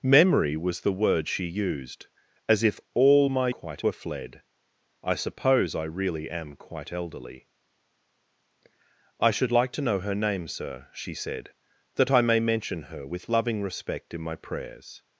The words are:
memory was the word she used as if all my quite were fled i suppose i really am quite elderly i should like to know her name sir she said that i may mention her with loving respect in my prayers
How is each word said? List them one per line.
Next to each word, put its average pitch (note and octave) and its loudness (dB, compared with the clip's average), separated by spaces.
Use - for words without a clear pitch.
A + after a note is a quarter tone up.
memory C3 6
was F2+ -2
the G2+ 2
word F#2+ 2
she - -4
used E2+ -4
as A2 4
if G#2+ 2
all C#3 6
my C3 0
quite E2 -6
were G#2+ 2
fled C2+ -8
i F#2 0
suppose A#2 0
i D#2+ -2
really D#2+ -4
am D#2 -8
quite - -12
elderly D2+ -10
i A2+ 4
should A#2 0
like B2 2
to D3 -6
know A2 0
her G2 -4
name G2+ -2
sir C#2 -10
she - -10
said C2+ -8
that C3+ 2
i C3 6
may A#2 4
mention A2 -2
her C#2+ -10
with F2 -8
loving A2+ 0
respect F2+ -6
in E2 -6
my D#2+ -4
prayers B1+ -10